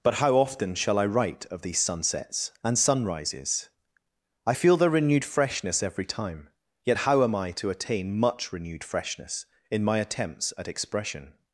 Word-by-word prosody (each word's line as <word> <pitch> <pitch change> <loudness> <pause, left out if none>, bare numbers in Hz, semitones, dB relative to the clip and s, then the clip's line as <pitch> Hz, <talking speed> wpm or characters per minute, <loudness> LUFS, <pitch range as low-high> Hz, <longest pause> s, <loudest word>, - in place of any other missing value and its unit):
But 120 -1 +4
how 140 -2 +4
often 135 -7 +2
shall 100 +3 +1
I 100 - +3
write 105 -2 0
of 90 - -11
these 90 -2 -4
sunsets 85 -4 0
and 115 +1 +1
sunrises? 85 - +1 0.8
I 115 +2 +2
feel 175 +8 +6
their 175 0 +5
renewed 150 -3 +4
freshness 140 -4 0
every 95 - -3
time; 85 -8 -7 0.3
yet - - +3
how 135 -1 +4
am 115 -4 +3
I 95 -3 -3
to 100 +2 -3
attain 95 +2 -3
much 120 +1 +1
renewed 85 -2 -9
freshness - - -5 0.2
in 105 -1 0
my 110 +1 +2
attempts 105 - -3
at - - -8
expression? 90 -10 -5
105 Hz, 165 wpm, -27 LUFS, 90-130 Hz, 0.8 s, feel